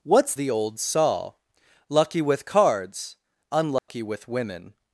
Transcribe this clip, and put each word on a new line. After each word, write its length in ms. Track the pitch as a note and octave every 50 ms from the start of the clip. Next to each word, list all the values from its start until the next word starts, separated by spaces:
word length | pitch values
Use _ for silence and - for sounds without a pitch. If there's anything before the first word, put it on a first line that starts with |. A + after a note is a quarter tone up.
| _
What's 300 | C#3+ F#3 B3+ D4 - - C#3
the 120 | C#3+ C3+
old 300 | A#2 A2 G#2+ A2 A2 A2+
saw? 520 | - - - D#3 D#3 C#3 G2+ E2+ F2+ F#2+ _ _ _ _ _ _ _ _ _ _ _ _
'Lucky 320 | C#3+ D3+ D#3+ - - E3+
with 240 | D3+ C#3+ C#3 C3+ -
cards, 720 | - - G3+ G3+ D#3 A2+ G2 F#2 F#2 - - - - - _ _ _ _ _ _ _
unlucky 500 | C#3+ D#3 D#3+ D#3 C3+ B2+ _ _ - A#2+
with 240 | A2 G#2 G#2+ G2+ -
women. 460 | - A#2 B2+ A#2+ G#2 F#2 E2+ F2+ F#2+ G2+ _ _ _